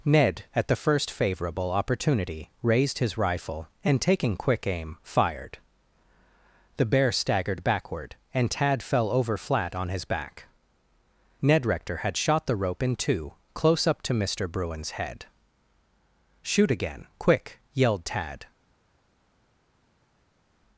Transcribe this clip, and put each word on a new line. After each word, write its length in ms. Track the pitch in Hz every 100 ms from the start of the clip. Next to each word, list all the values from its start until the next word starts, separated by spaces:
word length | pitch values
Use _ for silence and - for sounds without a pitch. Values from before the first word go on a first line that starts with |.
Ned, 420 | 147 151 117 85 - 123
at 140 | -
the 80 | 120
first 340 | - 147 -
favorable 600 | - 110 92 87 82 90
opportunity, 800 | 95 - 127 - 123 87 78 78 _
raised 380 | 117 113 139 -
his 180 | 117 113
rifle 500 | 95 90 - 80 80 _
and, 160 | - 135
taking 380 | - 190 127 92
quick 280 | - 117 104
aim, 320 | 87 80 78
fired. 540 | - - 92 71 71 - _ _ _ _ _ _ _ _ _ _ _ -
The 80 | 117
bear 260 | 135 131
staggered 520 | - - 101 92 87 104
backward, 500 | 101 - 82 71 - _
and 160 | 131 117
Tad 320 | - 143 135
fell 280 | - 127 110
over 260 | 123 117 101
flat 400 | - 131 87 90
on 140 | 90
his 160 | 92 -
back. 400 | 82 67 - - _ _ _ _ _ _ _ _ _
Ned 240 | 135 156 120
Rector 320 | 87 - 87
had 180 | 104 -
shot 320 | - 156 -
the 80 | 107
rope 260 | 95 90
in 140 | 127 123
two 380 | - 98 71 - _
close 320 | - 156 165 170
up 160 | -
to 100 | -
Mister 340 | 120 98 - 92
Bruin's 440 | 95 85 78 76
head. 340 | - 85 60 - _ _ _ _ _ _ _ _ _ _ _
"Shoot 300 | - - 208
again! 360 | 107 87 71 - _
Quick!" 420 | - 156 - - _
yelled 320 | 131 123 101 -
Tad. 400 | 110 78 67 - _ _ _ _ _ _ _ _ _ _ _ _ _ _ _ _ _ _ _ _ _ _